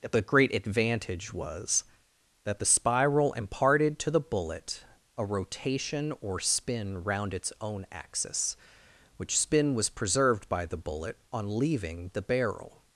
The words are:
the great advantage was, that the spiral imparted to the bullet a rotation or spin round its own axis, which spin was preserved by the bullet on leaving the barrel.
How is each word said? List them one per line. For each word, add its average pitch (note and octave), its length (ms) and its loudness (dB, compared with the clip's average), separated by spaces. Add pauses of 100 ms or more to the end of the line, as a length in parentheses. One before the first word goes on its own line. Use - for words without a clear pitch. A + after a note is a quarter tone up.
the A2+ 120 4
great C3+ 320 4
advantage A2 800 -2
was, E2 500 -4 (600)
that G#2 160 -4
the G#2+ 60 -2
spiral C#3 680 4
imparted D3 680 2
to - 120 -2
the D#3+ 80 4
bullet E2 640 -4 (340)
a A2+ 80 -2
rotation C3+ 960 -4
or G2 180 -2
spin G2 640 -2
round G2+ 300 0
its - 280 -6
own G#2 300 -6
axis, - 640 -4 (600)
which - 200 -4
spin D3 380 2
was A2 140 0
preserved A#2+ 600 2
by F2+ 160 -2
the E2+ 120 -6
bullet D#2+ 400 -6 (140)
on G#2 280 -2
leaving F2+ 540 -2
the G#2 80 -2
barrel. - 600 -2 (140)